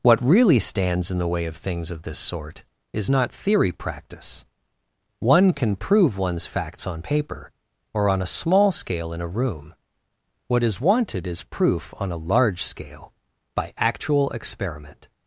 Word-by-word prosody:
'What 120 -1 +6
really 175 - +6
stands 90 -4 +1
in 90 - -2
the 85 - -1
way 85 0 -2
of 80 -1 -7
things 85 -1 -4
of 80 -2 -8
this 80 -1 -5
sort - - -1 0.3
is 105 +3 -1
not 130 -2 +2
theory 205 - +1
practice, - - -7 0.7
one 175 +10 +5
can 115 - -1
prove 185 - +3
one's 90 -3 0
facts - - -4
on 80 -1 -6
paper, 150 - -4 0.4
or 105 -1 +2
on 95 -1 +1
a 95 - -3
small 195 - +4
scale 85 - -1
in 85 +1 -6
a 85 - -4
room; 85 - -4 0.7
what 120 -1 +1
is 110 -5 0
wanted 180 - +1
is 90 -1 -2
proof - - -1
on 100 -2 -3
a - - -4
large 95 +4 +1
scale, - - -5 0.4
by - - -3
actual 140 +4 +1
experiment. 75 - -6
100 Hz, 165 wpm, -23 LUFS, 85-140 Hz, 0.7 s, What